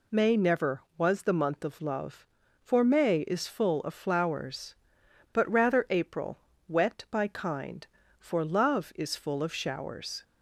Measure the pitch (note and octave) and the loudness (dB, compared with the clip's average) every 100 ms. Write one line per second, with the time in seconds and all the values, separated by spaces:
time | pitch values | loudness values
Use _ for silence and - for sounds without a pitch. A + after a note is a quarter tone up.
0 | _ G#3+ A3 A#3 F3+ E3 D3 C3+ _ - | _ 2 4 4 4 2 0 -2 _ 0
1 | E3+ F#3+ - F3 C#3+ D3 D#3 - D3+ C3+ | 0 2 0 0 0 -2 -8 -8 -6 -6
2 | C#3+ - _ _ _ _ _ B3 A#3+ D4 | -8 -14 _ _ _ _ _ 2 4 4
3 | C4+ E3 - F3+ - - G#3 D3+ D3+ - | 4 2 0 -6 -6 -2 0 0 -4 -8
4 | - F3 F3 C#3 C3+ - - _ _ _ | -4 0 -2 -4 -8 -12 -16 _ _ _
5 | _ _ _ - G3 A3+ A#3+ B3 - F#3 | _ _ _ -2 2 4 4 2 2 0
6 | E3 - - - _ _ - E3 G3+ - | 0 -6 -8 -10 _ _ -2 2 2 -2
7 | - A3 G#3 - F3+ C#3+ C3+ - - _ | -6 -2 -2 -4 -4 -4 -8 -12 -18 _
8 | _ _ - E3+ D#3 F#3 C4 C4 - - | _ _ -4 -2 0 2 2 0 -4 -8
9 | D3+ - D#3 C#3+ D#3+ - D3+ C3+ C3+ - | -8 -6 -4 -4 -4 -4 -6 -6 -8 -10
10 | - - _ _ | -10 -10 _ _